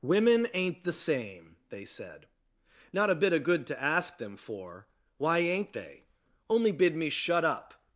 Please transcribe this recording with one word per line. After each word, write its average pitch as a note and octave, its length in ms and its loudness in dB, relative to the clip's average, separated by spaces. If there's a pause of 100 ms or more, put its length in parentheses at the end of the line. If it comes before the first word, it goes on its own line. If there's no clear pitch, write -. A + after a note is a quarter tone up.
Women A3+ 500 4
ain't F#3 320 -2
the F3 80 0
same/ F#2+ 640 0 (140)
they G2+ 120 -10
said. F2+ 440 -12 (680)
Not G3 180 2
a F3 60 4
bit F#3 160 2
of D#3 100 2
good D#3+ 240 0
to C3 160 -6
ask D#3+ 340 -2
them G2+ 200 -10
for F#2+ 520 -12 (300)
why E3 220 0
ain't F3+ 340 -2
they? E2 320 -12 (460)
only A3+ 200 4
bid E3+ 240 2
me D#3+ 140 -2
shut E3+ 340 0
up. C3+ 400 -4 (120)